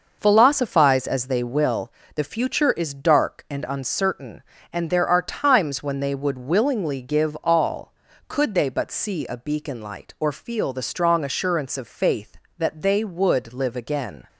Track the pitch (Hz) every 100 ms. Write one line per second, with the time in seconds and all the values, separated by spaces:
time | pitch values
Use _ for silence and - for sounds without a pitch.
0 | _ _ 208 214 240 - 233 170 147 131
1 | - 131 127 127 123 135 143 110 95 _
2 | _ - 147 220 254 - 294 - 156 139
3 | 160 147 95 - _ 139 - 139 131 -
4 | 190 - 131 85 _ - - 170 165 175
5 | - 180 - - 285 247 156 139 143 139
6 | 139 139 143 127 127 185 269 240 165 135
7 | 123 151 156 151 - 170 120 98 - _
8 | _ - _ - 285 185 139 135 123 -
9 | - 180 135 120 - 151 151 120 107 90
10 | - - 151 139 - 233 156 127 - -
11 | 170 170 139 - 185 170 135 - 120 -
12 | 185 123 - - _ _ 160 156 190 202
13 | 220 170 190 135 117 123 131 123 117 147
14 | 113 73 -